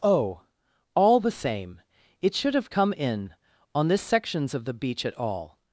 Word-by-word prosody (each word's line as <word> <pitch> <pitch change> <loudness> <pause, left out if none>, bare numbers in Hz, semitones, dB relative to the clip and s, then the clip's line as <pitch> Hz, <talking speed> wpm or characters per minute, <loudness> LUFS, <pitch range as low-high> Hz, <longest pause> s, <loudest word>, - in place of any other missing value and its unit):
"Oh! 140 - +3 0.5
All 215 +6 +8
the 235 0 +1
same, 95 - -6 0.4
it 190 +2 +2
should 280 0 +1
have 275 -5 0
come 200 0 +2
in 115 - -4 0.4
on 150 +2 +2
this 195 +2 +3
sections 170 - 0
of 125 -5 -4
the 130 - -4
beach 120 +1 -4
at - - -3
all." - - -6
160 Hz, 180 wpm, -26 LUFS, -, 0.5 s, All